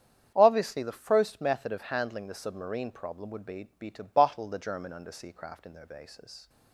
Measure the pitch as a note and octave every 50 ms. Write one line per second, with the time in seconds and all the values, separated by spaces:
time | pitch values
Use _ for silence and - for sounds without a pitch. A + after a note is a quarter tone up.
0 | _ _ _ _ _ _ _ F#3+ G#3 A3+ A3+ A3+ F3+ - - C#3+ B2 A#2 - -
1 | - - A3 A3 G#3+ - - - D3+ C#3 C3+ - - A2 G#2+ G2 - - C3 B2
2 | A#2+ A#2 A2+ G#2+ G2+ G2 F#2+ - - G#2+ F#2 F#2+ F2+ F2+ G#2+ A#2+ B2+ A#2 G#2 -
3 | - F2 E2+ F2 G2+ G#2 A2 G#2+ G2 F#2 F#2 F#2+ G#2 - _ _ A2+ G#2+ - -
4 | G2+ G2 _ D3 D3 C#3+ - - A2 G2+ G2 F#2+ - G#2+ G2 F#2 F2+ F2+ E2+ E2+
5 | F2 E2+ F2 - - F2 E2+ - E2 E2 E2+ - - F2+ E2 E2 D2+ D2+ D2+ D2
6 | C#2+ - - - - - - - - _ _ _ _ _